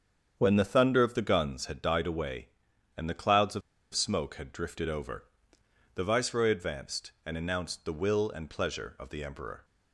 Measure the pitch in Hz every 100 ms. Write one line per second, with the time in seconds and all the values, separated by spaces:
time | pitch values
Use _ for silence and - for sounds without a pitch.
0 | _ _ _ _ 107 101 98 131 127 127
1 | 120 117 107 92 73 64 - 67 82 82
2 | 85 80 73 62 - _ _ _ _ -
3 | 80 82 107 101 101 104 _ _ _ -
4 | - 95 71 - 69 - 85 - 78 76
5 | 65 52 _ _ _ _ _ _ _ -
6 | 92 117 123 120 113 98 87 71 - -
7 | - _ 80 82 87 90 82 - - 78
8 | 98 104 107 80 76 - 90 - 50 -
9 | 69 76 71 69 62 50 _ _ _